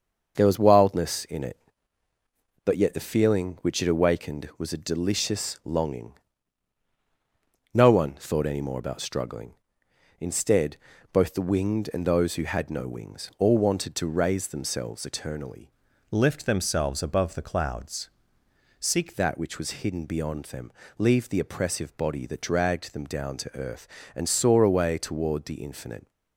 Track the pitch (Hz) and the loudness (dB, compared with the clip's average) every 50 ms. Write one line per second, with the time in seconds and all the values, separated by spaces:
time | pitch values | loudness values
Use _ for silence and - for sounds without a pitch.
0 | _ _ _ _ _ _ _ - 104 101 92 - 104 104 101 101 98 98 - 87 | _ _ _ _ _ _ _ 4 4 4 4 6 8 8 10 10 8 6 2 -2
1 | 85 - - - - _ 82 78 67 62 - _ _ _ _ _ _ _ _ _ | -2 -2 -4 -8 -8 _ -8 -6 -6 -8 -8 _ _ _ _ _ _ _ _ _
2 | _ _ _ _ _ _ _ _ _ _ _ _ _ 101 90 87 101 90 - 82 | _ _ _ _ _ _ _ _ _ _ _ _ _ -2 2 2 2 0 0 -4
3 | - - - 113 110 110 107 95 90 92 85 - - 87 - - 92 87 85 80 | -8 -2 2 4 4 4 4 2 0 -4 -8 -4 -4 -2 -2 0 0 0 2 4
4 | 87 85 85 85 - - 73 73 67 - - _ 82 80 87 78 76 - 82 82 | 4 4 2 0 -4 -10 -8 -8 -10 -12 -8 _ -8 -6 -6 -8 -4 -4 -2 -2
5 | 87 95 104 - - - 107 - - - - - _ - 80 82 82 76 67 60 | 0 0 0 -2 -2 -4 -4 -6 -6 -8 -10 -10 _ -4 -2 -2 -2 -2 -4 -10
6 | 57 60 67 _ _ _ _ _ _ _ _ _ _ _ _ _ _ _ _ _ | -12 -16 -20 _ _ _ _ _ _ _ _ _ _ _ _ _ _ _ _ _
7 | _ _ _ _ _ _ _ _ _ _ _ _ _ _ - 110 123 123 113 92 | _ _ _ _ _ _ _ _ _ _ _ _ _ _ 4 8 8 8 8 6
8 | 78 71 69 - - - 85 76 73 76 71 71 71 67 65 64 60 67 64 - | 4 0 -4 -12 -6 -2 0 0 0 0 -2 -2 -4 -4 -6 -6 -6 -6 -8 -6
9 | - - - 71 62 58 - 57 58 57 - _ _ _ _ _ _ _ _ _ | -10 -6 -4 -6 -6 -6 -8 -12 -14 -16 -18 _ _ _ _ _ _ _ _ _
10 | _ _ _ _ - 87 82 - - - 107 92 76 73 - _ _ - - - | _ _ _ _ -8 -6 -4 -2 2 4 4 4 4 0 -4 _ _ -20 -20 -20
11 | _ _ - 95 90 - - 98 92 87 101 92 95 101 107 110 104 - - 90 | _ _ 4 4 4 4 0 -4 0 0 0 2 2 0 0 -2 -2 -4 -6 -2
12 | 87 87 85 87 87 85 - - 78 - - 90 76 - 80 69 64 64 60 58 | 0 2 4 4 2 2 0 -4 -4 -2 -2 -4 -4 -4 -6 -6 -6 -8 -10 -10
13 | 53 50 50 - - - _ _ 98 107 120 113 104 101 98 95 - 90 - - | -12 -14 -16 -16 -18 -18 _ _ 4 4 4 6 4 2 2 0 -4 -6 -6 -4
14 | 90 82 78 87 85 90 95 95 - - - 73 67 - - - 60 57 57 - | -4 -2 0 0 2 2 0 -2 -4 -6 -8 -8 -6 -6 -6 -6 -6 -8 -10 -10
15 | - - - - - 78 76 76 69 60 - - - _ _ _ _ _ _ _ | -10 -10 -10 -8 -8 -8 -8 -8 -8 -10 -14 -16 -20 _ _ _ _ _ _ _
16 | _ _ - 107 120 151 147 - - - 107 92 - - - 85 73 69 69 - | _ _ 2 4 4 2 2 0 -2 -2 0 0 0 0 -2 0 -2 -2 -4 -4
17 | - 76 - 95 92 85 - - - - - 90 80 67 62 58 - - - - | -6 -2 0 0 0 0 -4 -10 -10 -4 -4 -2 -2 -2 -6 -10 -12 -12 -12 -12
18 | - _ _ _ _ _ _ _ _ _ _ _ _ _ _ _ - - - 175 | -12 _ _ _ _ _ _ _ _ _ _ _ _ _ _ _ -6 -2 -2 -2
19 | 170 - - - 95 80 - - 82 - - - 80 - - - - 107 92 87 | -2 -4 -4 -2 -2 -2 -2 -4 -8 -8 -6 -10 -8 -10 -8 -4 -4 -4 -4 -4
20 | 78 71 82 80 78 76 78 76 69 - - 67 60 58 _ _ - - _ - | -6 -4 -4 -4 -4 -4 -6 -8 -10 -10 -12 -12 -12 -14 _ _ -20 -20 _ 2
21 | 104 117 123 123 113 - - 90 78 _ - - 92 87 - - 82 76 _ - | 4 4 4 2 0 -2 -4 -4 -4 _ -4 -4 -2 -2 -2 -6 -8 -10 _ -4
22 | 80 78 73 69 64 - 78 - - - 85 87 87 90 90 80 - - - 76 | -4 -4 -4 -6 -8 -8 -10 -10 -4 -2 0 2 2 0 0 -2 -6 -12 -10 -10
23 | 71 - - 73 69 69 65 65 - - - 67 67 64 58 - - _ - - | -10 -8 -8 -6 -6 -6 -8 -10 -12 -12 -10 -8 -8 -8 -10 -12 -18 _ -20 -20
24 | - - - - 85 - - - - 123 113 117 110 101 92 90 87 85 82 80 | -20 -14 -8 -6 -4 -2 -2 2 4 6 6 8 6 6 4 4 2 2 0 -4
25 | - - 78 76 80 78 76 73 71 - 78 - 67 71 69 - - 62 57 50 | -6 -6 -6 -4 -2 -2 -2 -4 -6 -8 -12 -10 -10 -14 -14 -14 -12 -12 -14 -14
26 | - _ _ _ _ _ _ | -16 _ _ _ _ _ _